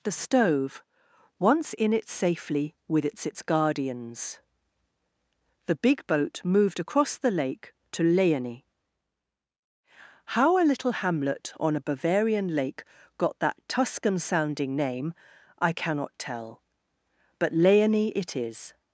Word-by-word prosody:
The 210 - -2
stove, 165 - +1 0.6
once 310 +1 +3
in 220 -1 +1
it 220 -1 -1
safely 155 -4 -2
with 155 -2 +1
its 145 - -4
its 155 - -9
guardians, 135 -7 -2 1.3
the 170 - +2
big 260 - +2
boat 150 -4 0
moved 195 +1 +3
across 280 - +1
the 260 - +1
lake 145 - -4 0.2
to 165 - -2
Leoni. 155 -8 +2 1.7
How 350 +3 +5
a 360 - +5
little 260 -4 +2
hamlet 160 -10 -2
on 160 -1 +1
a 150 - -2
Bavarian 180 +6 0
lake 135 -1 -3 0.3
got - - -1
that - - 0
Tuscan 235 -6 0
sounding 150 -5 -1
name 140 +2 -2 0.5
I 175 -2 +2
cannot 155 -5 -3
tell; 115 -3 -9 0.8
but - - 0
Leoni 210 +5 +5
it 180 -8 -4
is. 115 -2 -7
165 Hz, 125 wpm, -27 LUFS, 145-205 Hz, 1.7 s, How